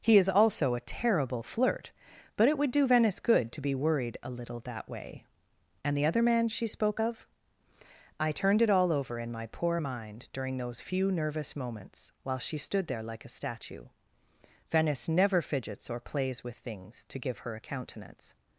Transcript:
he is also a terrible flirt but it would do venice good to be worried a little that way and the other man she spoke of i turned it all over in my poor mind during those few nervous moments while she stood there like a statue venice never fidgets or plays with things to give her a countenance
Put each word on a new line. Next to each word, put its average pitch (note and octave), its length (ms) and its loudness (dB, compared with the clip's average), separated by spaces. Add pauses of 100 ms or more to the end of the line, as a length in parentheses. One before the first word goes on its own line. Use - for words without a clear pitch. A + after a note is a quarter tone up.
he A3+ 160 8
is F3+ 100 6
also F#3 460 4
a A#2+ 80 -2
terrible C3+ 600 0
flirt - 500 -2 (460)
but A3+ 100 6
it D4 100 2
would C#4 140 0
do C#4+ 160 4
venice A#3 320 4
good C#3+ 320 4
to - 100 -8
be C#3 120 0
worried C3 500 0
a C3 60 -8
little A#2+ 320 -8
that A2+ 260 -8
way - 360 -10 (580)
and C#3+ 140 0
the C#3+ 100 2
other F3+ 160 4
man A#3 260 4
she A3 200 -2
spoke G#3+ 340 0
of A3+ 280 -2 (920)
i D#3 120 0
turned G3+ 300 2
it A3 80 4
all F#3 240 4
over C3 260 0
in A#2 120 -4
my A2+ 160 -6
poor E3+ 320 -2
mind A#2+ 560 -6
during C3 240 -4
those B2 240 -4
few F#3+ 300 0
nervous D#3 460 -2
moments A#2+ 560 -6 (100)
while C3 160 -2
she - 180 -4
stood F#3+ 300 0
there A#2 160 -4
like A2+ 220 -8
a B2+ 100 -2
statue A#2 500 -6 (840)
venice D#3+ 360 2
never F3+ 340 4
fidgets - 500 -4
or A#2+ 100 -4
plays C3 420 -4
with A#2+ 140 -8
things G#2 520 -10
to C3+ 100 -8
give B2 200 -4
her A2+ 160 -6
a A2 60 -10
countenance - 720 -8 (240)